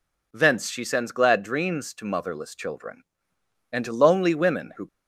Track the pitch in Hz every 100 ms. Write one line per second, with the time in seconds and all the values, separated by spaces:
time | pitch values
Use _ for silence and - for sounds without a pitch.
0 | _ _ _ 113 151 120 - - 120 127
1 | 117 - 123 107 101 139 180 160 117 -
2 | 107 92 90 76 78 - - 73 52 -
3 | _ _ _ _ _ _ _ 123 117 117
4 | 147 185 180 151 175 120 67 - 98 _